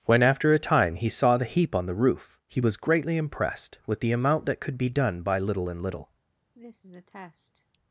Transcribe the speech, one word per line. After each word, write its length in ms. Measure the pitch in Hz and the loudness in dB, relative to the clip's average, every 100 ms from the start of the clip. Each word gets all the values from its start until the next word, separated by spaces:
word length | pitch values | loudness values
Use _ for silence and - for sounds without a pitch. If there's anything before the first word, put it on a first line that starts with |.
When 180 | - 117 | 4 4
after 280 | 123 135 151 | 4 4 2
a 60 | 151 | 2
time 380 | - 151 90 | 2 2 2
he 140 | 82 113 | 0 -4
saw 280 | - 127 123 | 2 2 2
the 80 | |
heap 300 | 120 175 170 | 0 0 0
on 100 | 95 | -2
the 80 | 90 | -4
roof, 460 | 92 127 78 - _ _ | 0 2 0 -8 _ _
he 120 | 131 | -2
was 200 | 117 107 | -2 -2
greatly 400 | - 160 143 165 | 0 0 0 -4
impressed 640 | 151 - 90 - - - - | -4 -4 -4 -4 -16 -14 -6
with 140 | 107 | -2
the 140 | 117 | 0
amount 320 | 120 131 156 - | 0 0 0 -2
that 160 | - | -4
could 160 | - 127 | -6 -4
be 100 | 127 | -2
done 360 | 123 123 87 | 0 -2 -2
by 160 | 87 95 | -2 0
little 280 | 98 95 90 | 0 -2 -4
and 140 | 87 | -4
little. 260 | 92 73 71 _ _ _ _ 240 233 226 190 180 180 202 180 _ _ _ _ _ _ | -6 -6 -12 _ _ _ _ _ -20 -20 -20 -20 _ -18 -18 _ _ _ _ _ _